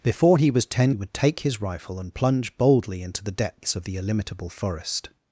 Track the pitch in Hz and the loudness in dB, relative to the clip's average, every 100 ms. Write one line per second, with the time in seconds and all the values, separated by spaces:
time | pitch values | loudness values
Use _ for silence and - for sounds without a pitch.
0 | 120 - 170 175 147 123 - - 127 113 | -2 4 6 6 6 2 0 2 2 0
1 | 98 - 147 156 147 110 101 87 - 92 | -4 0 0 0 -6 -4 -6 -6 -10 -10
2 | 92 - 127 131 117 - 127 131 107 92 | -10 -2 0 2 -2 2 6 6 2 -8
3 | 90 - 101 95 104 _ - - 87 95 | -8 -8 -8 -4 -4 _ -8 -6 -6 -6
4 | 98 107 101 95 87 - 101 80 - - | -2 -2 -4 -10 -12 -6 -6 -6 -8 -10
5 | - _ _ | -12 _ _